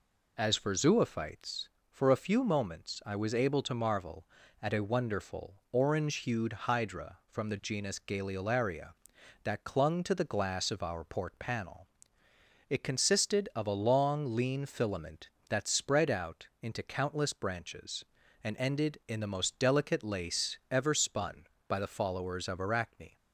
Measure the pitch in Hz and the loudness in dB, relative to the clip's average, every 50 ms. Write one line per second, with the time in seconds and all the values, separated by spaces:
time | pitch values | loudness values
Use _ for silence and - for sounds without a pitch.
0 | _ _ _ _ _ _ _ - 110 110 107 - - 104 98 92 - 151 208 233 | _ _ _ _ _ _ _ -2 0 0 0 0 0 -2 0 4 6 6 6 6
1 | 175 - - - 78 76 85 _ - - - - - - _ _ _ _ _ - | 4 2 0 -6 -6 -6 -8 _ -12 -10 -10 -10 -10 -12 _ _ _ _ _ 2
2 | 135 131 131 - - - 202 247 269 220 160 143 117 90 82 - - - - - | 6 6 6 4 4 2 2 2 4 4 2 2 2 -2 -6 -12 -12 -12 -12 -10
3 | - 110 101 101 107 110 120 117 131 139 143 139 127 - 131 117 113 113 107 98 | -8 -6 -4 -2 -2 0 2 2 2 4 2 0 0 0 -2 0 0 0 0 0
4 | 90 80 80 80 - _ - - - - _ _ 110 107 107 107 104 101 117 123 | -2 -6 -14 -14 -16 _ -20 -20 -20 -20 _ _ -2 0 0 0 0 2 0 0
5 | 123 117 104 95 - - - 87 - - 95 - _ _ - 123 135 143 151 156 | 2 0 -2 -4 -4 -6 -10 -10 -10 -10 -16 -20 _ _ 2 4 4 4 4 2
6 | 151 147 - - - 127 117 113 113 110 113 - - - 120 120 117 95 95 85 | 0 0 -2 -2 -2 0 0 0 0 -2 -2 -4 0 0 2 2 0 -2 -4 -10
7 | 76 85 90 - _ _ - - 107 107 104 101 - - 107 104 101 98 95 - | -10 -12 -14 -20 _ _ -6 -6 -4 -2 -4 -4 -4 -4 -4 -4 -4 -6 -8 -8
8 | _ - 101 98 98 98 95 95 95 107 120 127 120 98 82 73 - - - _ | _ -4 -4 -2 -2 -4 -4 -2 0 0 2 2 2 0 -4 -6 -12 -14 -18 _
9 | _ - _ - - - - _ _ 110 104 - _ - - 139 135 156 170 180 | _ -20 _ -20 -20 -20 -20 _ _ -4 -4 -4 _ -2 2 4 4 4 4 0
10 | 175 - 196 180 165 - - 101 98 95 92 92 - - 110 92 87 85 85 82 | 0 0 0 0 0 0 0 0 0 0 0 -2 -2 -2 -2 -2 -4 -4 -4 -6
11 | 82 _ - 98 92 85 - _ - - 123 113 95 80 - - 92 _ _ _ | -8 _ -6 -6 -6 -6 -8 _ -4 -4 -4 -4 -4 -8 -12 -18 -20 _ _ _
12 | - _ _ _ _ _ _ _ _ _ _ _ _ _ 139 123 - - 131 127 | -20 _ _ _ _ _ _ _ _ _ _ _ _ _ -4 -2 -2 -2 -2 0
13 | - - 196 196 - - 208 202 196 - _ 117 104 104 101 101 101 117 127 139 | 4 4 4 4 4 2 2 0 0 0 _ -4 -2 0 0 2 4 6 6 6
14 | 139 143 147 151 151 127 110 117 123 127 131 139 139 - - - 120 104 98 87 | 6 4 2 0 0 0 0 0 2 0 0 -2 -4 -6 -2 -2 0 0 0 -4
15 | 78 78 78 - - - _ _ _ _ 113 104 - - - - - - 139 147 | -6 -10 -14 -16 -18 -20 _ _ _ _ -2 0 0 0 0 0 2 2 2 4
16 | 165 151 117 92 87 82 82 _ - - _ _ - 113 110 - - - - - | 4 2 0 -2 -2 -6 -8 _ -20 -20 _ _ -10 -8 -6 -6 -8 -6 -2 -2
17 | 135 147 151 147 147 139 - _ - 98 92 87 82 - - 92 - - - - | -2 -2 0 -2 -2 -2 -2 _ -4 -4 -4 -4 -10 -12 -14 -14 -12 -10 -10 -10
18 | - _ _ _ _ - _ _ - 107 110 - 127 135 143 139 151 156 151 - | -12 _ _ _ _ -20 _ _ -6 -6 -2 0 0 0 2 2 0 0 -2 -6
19 | _ - 113 110 107 101 98 92 - - _ _ 131 127 139 147 143 - 170 156 | _ -8 -4 -4 -4 -4 -2 -2 -2 -4 _ _ 4 6 6 4 4 2 -2 -2
20 | - 107 101 92 87 87 - - - - - - _ _ 127 131 127 151 151 - | 0 -4 -2 -2 -2 -4 -2 -2 -2 -4 -6 -10 _ _ 0 2 2 2 2 2
21 | - - _ 107 95 82 - - - _ _ _ _ _ 101 98 101 - - - | 0 0 _ -4 -4 -4 -8 -12 -20 _ _ _ _ _ -2 -2 -2 -4 -2 -2
22 | 107 95 92 92 92 92 90 92 90 - 92 87 95 98 113 117 113 _ _ - | 0 0 0 -2 -4 -4 -4 -4 -4 -6 -4 -4 -2 0 0 0 -2 _ _ -20
23 | 80 - _ _ _ _ | -20 -20 _ _ _ _